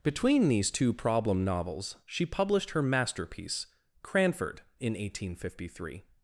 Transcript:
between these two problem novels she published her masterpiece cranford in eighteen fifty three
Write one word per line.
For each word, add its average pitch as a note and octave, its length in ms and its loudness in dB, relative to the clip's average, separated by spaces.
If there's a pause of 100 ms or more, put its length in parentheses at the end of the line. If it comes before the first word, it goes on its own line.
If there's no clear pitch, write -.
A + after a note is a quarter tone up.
between A#3+ 460 4
these G#2 220 2
two A#2+ 220 2
problem A2 520 2
novels F2 600 -4
she - 200 -2
published G3 440 0
her D#3 120 0
masterpiece B2 840 -2 (340)
cranford - 600 0 (180)
in A2+ 160 -2
eighteen F#2 400 -6
fifty F2 300 -10
three E2 380 -12 (200)